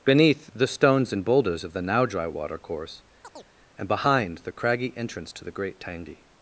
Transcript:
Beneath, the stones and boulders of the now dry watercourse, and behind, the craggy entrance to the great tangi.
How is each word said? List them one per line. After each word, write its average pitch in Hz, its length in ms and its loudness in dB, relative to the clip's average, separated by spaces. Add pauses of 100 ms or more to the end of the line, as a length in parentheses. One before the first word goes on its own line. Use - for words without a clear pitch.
Beneath, 147 520 6
the 117 100 2
stones 135 480 2
and 98 100 -2
boulders 110 400 2
of 85 100 -12
the 92 80 -4
now 107 260 2
dry 92 180 -4
watercourse, 80 760 -8 (720)
and 101 120 -10
behind, 104 500 0
the - 140 -12
craggy 123 440 -2
entrance 110 360 -8
to - 120 -16
the 90 60 -10
great 98 300 -8
tangi. 85 480 -14 (140)